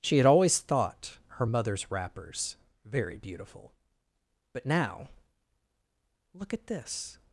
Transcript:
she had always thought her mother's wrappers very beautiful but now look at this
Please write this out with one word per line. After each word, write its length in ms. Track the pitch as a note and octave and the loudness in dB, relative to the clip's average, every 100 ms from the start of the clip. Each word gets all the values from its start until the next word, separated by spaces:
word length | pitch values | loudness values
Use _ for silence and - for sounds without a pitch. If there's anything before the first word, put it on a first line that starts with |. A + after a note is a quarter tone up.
she 160 | - D3 | 4 6
had 80 | |
always 340 | C3+ D#3 F#3 - | 8 8 6 2
thought 600 | - C#3 F#2+ - - - _ | 2 0 0 -4 -18 -18 _
her 180 | - | -2
mother's 480 | A#2 A#2+ A2+ G2 - | 0 0 0 -4 -4
wrappers 640 | G2 F2+ - D#2+ - - - _ _ | -6 -6 -10 -14 -8 -8 -10 _ _
very 320 | G#2+ B2+ F2+ - | -6 -4 -4 -8
beautiful 560 | G2 F2 F#2+ G2+ G#2 _ _ _ _ _ _ _ _ | -12 -12 -14 -18 -20 _ _ _ _ _ _ _ _
but 120 | B2+ | -10
now 440 | C3+ E3 A#2 F2 C#3 - _ _ _ _ _ _ _ _ _ _ _ | -2 0 0 -6 -16 -20 _ _ _ _ _ _ _ _ _ _ _
look 200 | F3+ G3 | -16 -8
at 140 | A3+ - | -8 -6
this 520 | G3 - - - - _ | -8 -6 -10 -12 -18 _